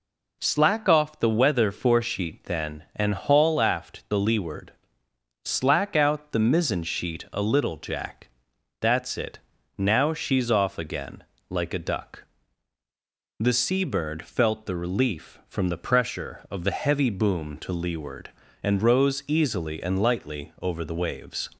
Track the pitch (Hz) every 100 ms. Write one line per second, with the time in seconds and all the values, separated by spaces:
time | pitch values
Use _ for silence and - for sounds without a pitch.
0 | _ _ _ _ - - 156 220 214 160
1 | 151 - 113 110 135 131 107 98 123 120
2 | 110 - 85 - - 85 78 76 - -
3 | 104 101 - 143 160 156 110 87 - -
4 | _ 104 104 113 82 73 - _ _ _
5 | _ _ _ _ - - 131 160 202 156
6 | 147 151 - 117 110 160 160 92 82 -
7 | 85 80 - - 104 139 117 78 - 73
8 | - - - _ _ _ _ _ 110 127
9 | - - 73 - _ _ _ - 98 113
10 | 147 156 - 131 120 107 98 - 78 78
11 | 69 - - _ _ 90 85 92 85 80
12 | - - - _ _ _ _ _ _ _
13 | _ _ _ _ 120 120 - 190 175 101
14 | 78 80 - - 113 110 - 87 87 98
15 | 131 80 - - _ - 92 85 - 123
16 | 117 - 71 - - 98 90 - 143 143
17 | 131 95 104 90 76 73 - 87 87 82
18 | 71 65 - _ _ _ 98 101 110 127
19 | 139 135 - 156 147 98 80 78 92 95
20 | 113 123 - 73 73 - 92 82 82 85
21 | 87 67 69 - -